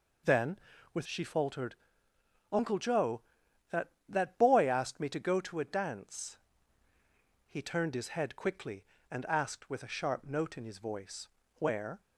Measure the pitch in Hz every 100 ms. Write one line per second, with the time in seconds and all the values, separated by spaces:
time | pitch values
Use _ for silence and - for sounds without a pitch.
0 | _ _ - 127 127 196 - - - 170
1 | - - 165 160 139 143 123 - _ _
2 | _ _ _ _ _ 208 226 202 233 233
3 | 131 117 _ _ _ _ _ 170 - _
4 | - 190 185 _ 240 254 139 127 131 -
5 | 147 156 143 185 - 165 143 196 185 104
6 | - - - - _ _ _ _ _ _
7 | _ _ _ _ _ 151 - 170 165 123
8 | - - 143 - 190 185 143 98 _ _
9 | _ 127 127 156 - - - 135 123 -
10 | 151 131 - 147 160 - 113 98 113 104
11 | 95 - - _ _ _ 151 107 107 185
12 | _